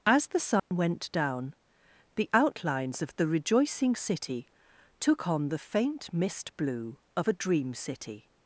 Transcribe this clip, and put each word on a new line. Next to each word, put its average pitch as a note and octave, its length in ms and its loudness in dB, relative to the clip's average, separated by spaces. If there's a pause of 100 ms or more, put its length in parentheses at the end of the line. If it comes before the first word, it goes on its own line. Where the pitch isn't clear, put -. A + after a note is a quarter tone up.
As C4 220 4
the F#4 120 -2
sun - 360 0
went E3+ 360 -2
down, C3+ 420 -2 (600)
the G#3+ 180 0
outlines C#3+ 680 0
of - 140 -8
the E3 100 2
rejoicing A3+ 680 2
city - 540 -6 (500)
took D4+ 280 2
on D3+ 220 2
the D3+ 100 -2
faint C#4 540 -2
mist F3 420 -4
blue A#2+ 440 -4 (180)
of F3+ 120 2
a A3 60 2
dream D#3 400 0
city. A#2 560 -10 (160)